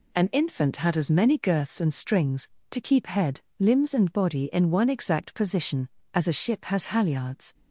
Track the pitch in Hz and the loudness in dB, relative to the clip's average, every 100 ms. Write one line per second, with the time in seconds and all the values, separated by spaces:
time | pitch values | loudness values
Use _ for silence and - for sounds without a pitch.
0 | _ 175 180 285 320 - 143 139 170 160 | _ 0 2 0 -2 0 -2 2 0 0
1 | 147 160 233 302 - 160 147 - 160 - | 2 4 4 2 2 0 -2 -2 -2 -2
2 | - 202 139 135 - - _ 254 - 269 | 0 0 0 -2 -8 -14 _ -10 0 0
3 | - 185 156 135 _ _ 196 254 285 262 | 0 -2 -2 -4 _ _ 2 2 2 2
4 | 180 202 180 143 139 180 175 180 240 262 | 0 2 -2 -2 -2 0 2 2 0 0
5 | - 156 - - 196 190 - 135 131 - | 0 -2 -2 -6 -2 -2 -2 -4 -6 -12
6 | _ 180 170 - - 220 - 196 - 226 | _ -2 0 -2 -2 -4 -4 -4 -2 -2
7 | 190 135 127 135 - _ _ | 0 -2 -4 -8 -14 _ _